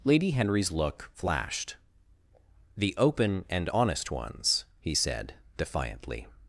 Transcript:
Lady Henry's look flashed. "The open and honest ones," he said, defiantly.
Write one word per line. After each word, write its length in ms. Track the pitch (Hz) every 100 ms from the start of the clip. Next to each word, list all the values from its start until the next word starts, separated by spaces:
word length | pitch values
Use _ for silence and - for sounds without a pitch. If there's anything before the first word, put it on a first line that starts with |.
Lady 280 | 131 156 190
Henry's 400 | 127 104 101 90
look 400 | 80 76 - -
flashed. 640 | - 90 71 52 - - - _ _ _ - _ - _ - - -
"The 180 | 98 -
open 480 | 139 147 107 95 -
and 200 | 90 85
honest 420 | 107 117 76 -
ones," 540 | 67 57 - - - - _
he 120 | 82
said, 420 | 73 - 58 50 - - -
defiantly. 720 | 82 78 62 55 - 57 - -